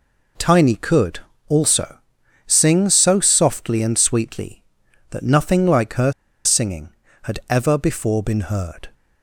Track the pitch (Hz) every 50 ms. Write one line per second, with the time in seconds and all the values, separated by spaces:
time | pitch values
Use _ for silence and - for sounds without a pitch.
0 | _ _ _ _ _ _ _ - - - 170 180 156 131 110 - - - 170 151
1 | 104 85 - - - _ _ _ _ _ 151 151 151 - - - - - - _
2 | _ _ _ _ _ _ _ _ _ - - - - 156 160 180 196 196 - -
3 | - 180 190 202 - - - - 170 139 - - - - 117 110 110 113 117 -
4 | - - - 117 113 - - - 104 98 - _ _ _ _ _ _ _ _ _
5 | _ _ - - - 113 139 151 - - 180 180 185 180 160 123 110 - - -
6 | 123 135 139 _ _ _ _ _ _ - - - 120 101 90 78 76 - _ _
7 | _ _ _ _ - - 104 - - - 123 127 120 151 151 147 - 165 - -
8 | - 110 107 110 101 117 110 107 95 85 104 98 90 85 - - - - _ _
9 | _ _ _ _